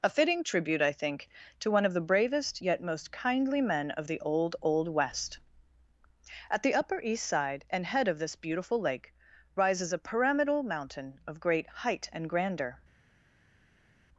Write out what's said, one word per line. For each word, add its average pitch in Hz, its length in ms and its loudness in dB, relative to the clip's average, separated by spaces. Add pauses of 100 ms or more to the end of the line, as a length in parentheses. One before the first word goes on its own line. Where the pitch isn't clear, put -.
A 202 60 4
fitting 330 340 4
tribute, 160 380 0
I 147 120 4
think, 143 360 -6 (300)
to 220 100 -2
one 208 160 4
of 185 80 4
the 175 80 2
bravest 220 640 2
yet 175 200 0
most 165 300 -6
kindly 269 500 0
men 151 300 0
of 151 160 -6
the 160 140 -4
old, 165 400 0
old 160 260 2
West! 151 520 -2 (1120)
At 214 100 -2
the 269 140 4
upper 330 260 0
east 226 240 -2
side 143 460 -2
and 185 120 -2
head 220 240 0
of 160 120 0
this 156 160 -4
beautiful 175 440 -2
lake 139 360 -2 (400)
rises 185 380 2
a 170 120 -6
pyramidal 285 560 2
mountain 143 640 -6
of 156 140 -10
great 160 280 2
height - 460 -4
and 165 160 -6
grandeur. 170 500 -2 (1400)